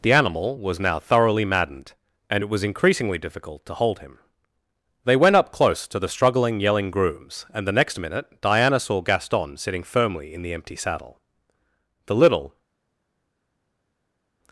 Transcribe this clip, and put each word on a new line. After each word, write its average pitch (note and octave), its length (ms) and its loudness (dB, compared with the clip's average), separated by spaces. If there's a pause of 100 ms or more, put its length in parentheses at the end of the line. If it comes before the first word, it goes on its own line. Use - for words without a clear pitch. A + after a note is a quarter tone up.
The A2+ 120 4
animal A#2 440 0
was F#2+ 240 -4
now F2+ 180 0
thoroughly A2+ 460 2
maddened, E2+ 500 -2 (360)
and G#2 140 0
it G#2 80 -6
was G#2 140 -2
increasingly G#2+ 540 0
difficult D#2+ 480 -12
to - 80 -12
hold A2+ 260 -2
him. C2+ 200 -20 (840)
They B2 100 4
went F3+ 200 6
up - 160 4
close - 360 0
to - 120 -6
the F2+ 100 -4
struggling, A#2+ 500 0
yelling G2+ 320 0
grooms, D#2 640 -4
and G2+ 140 -6
the G2 100 0
next D3 200 -2
minute F2+ 280 -8 (160)
Diana A#2+ 380 4
saw G2 240 -2
Gaston F2+ 560 -2
sitting F#2 260 -6
firmly E2 500 -2
in F2 80 -10
the F2 120 -6
empty - 220 -12
saddle. D2+ 440 -8 (880)
The G2+ 80 -2
little A2 400 4 (2000)